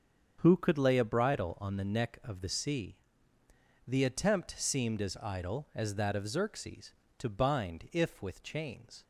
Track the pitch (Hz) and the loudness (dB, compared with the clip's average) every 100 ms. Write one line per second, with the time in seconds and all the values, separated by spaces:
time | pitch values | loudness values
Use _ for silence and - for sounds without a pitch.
0 | _ _ _ - 165 180 - 151 131 127 | _ _ _ 4 6 6 4 4 4 4
1 | 110 117 123 143 87 - 98 98 98 107 | 4 2 2 0 -4 -6 -4 -2 0 0
2 | 117 - - 92 92 - 147 143 90 - | -2 -6 -12 -8 -6 -4 -4 -4 -6 -14
3 | _ _ _ _ _ _ _ _ - 131 | _ _ _ _ _ _ _ _ -2 2
4 | 131 - 190 202 - - - 139 117 107 | 2 2 2 2 -2 -6 -2 0 0 0
5 | 101 - 110 95 87 123 147 - 110 101 | -2 -4 -6 -4 -4 -6 -6 -6 -4 0
6 | 101 101 104 135 214 - - 98 - _ | 0 0 -2 -2 -2 -6 -12 -14 -20 _
7 | _ _ 120 101 131 147 92 82 - 170 | _ _ -6 0 2 2 -2 -8 -6 -2
8 | 165 - 95 - - 147 156 98 - - | -2 -2 -10 -8 -10 -8 -8 -12 -18 -20